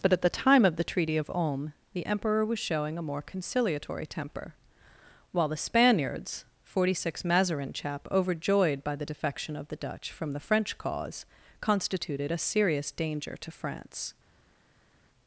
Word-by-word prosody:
But 190 -1 +5
at 180 - +4
the 180 - +5
time 265 +3 +7
of 170 -4 +4
the 170 - +2
Treaty 160 -3 0
of 155 - -2
Ulm 150 -4 -2 0.2
the 180 -3 -4
Emperor 215 +1 +1
was 230 +1 -1
showing 155 -4 -1
a - - -4
more 145 -2 -4
conciliatory 185 - -2
temper, - - -8 0.8
while 170 -4 +2
the 155 - -3
Spaniards, 230 - +3 0.2
forty 185 -1 +1
six 165 -3 -3
MAZARIN 175 -6 +2
chap. 145 -1 -5
overjoyed 180 -4 +3
by 145 0 -2
the 150 +1 -5
defection 150 0 -4
of 145 - -8
the 150 - -7
Dutch - - -7
from 155 -3 -5
the 145 - -4
French 215 +7 +1
cause, - - -5 0.3
constituted 180 - 0
a 170 - 0
serious 155 -5 +2
danger 150 -1 -4
to - - -10
France. - - -7
165 Hz, 160 wpm, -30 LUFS, 150-190 Hz, 0.8 s, time